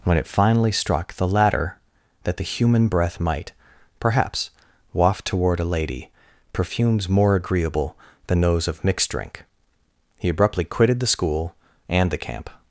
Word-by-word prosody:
When 85 Hz, -2 st, +3 dB
it -, -, -1 dB
finally 110 Hz, +2 st, +3 dB
struck 90 Hz, -3 st, -1 dB
the 90 Hz, -, -1 dB
latter 105 Hz, +2 st, +2 dB, 0.5 s
that -, -, -3 dB
the -, -, -4 dB
human 120 Hz, -1 st, +3 dB
breath 85 Hz, -3 st, -1 dB
might, 80 Hz, -3 st, -3 dB, 0.5 s
perhaps, -, -, 0 dB, 0.4 s
waft 90 Hz, +3 st, +2 dB
toward 90 Hz, -3 st, +1 dB
a 85 Hz, -, -1 dB
lady 80 Hz, -7 st, -4 dB, 0.4 s
perfumes 110 Hz, -5 st, 0 dB
more 100 Hz, +1 st, +5 dB
agreeable 90 Hz, -3 st, -2 dB, 0.3 s
than 90 Hz, -1 st, +2 dB
those 85 Hz, -1 st, +2 dB
of 85 Hz, -1 st, -6 dB
mixed 95 Hz, -1 st, +2 dB
drink, -, -, -8 dB, 0.7 s
he 90 Hz, -, -2 dB
abruptly 90 Hz, +1 st, +2 dB
quitted 115 Hz, +8 st, +2 dB
the 125 Hz, -, -1 dB
school 80 Hz, -4 st, 0 dB, 0.3 s
and 90 Hz, 0 st, +2 dB
the -, -, -2 dB
camp. -, -, -10 dB
90 Hz, 150 wpm, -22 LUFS, 85-105 Hz, 0.7 s, more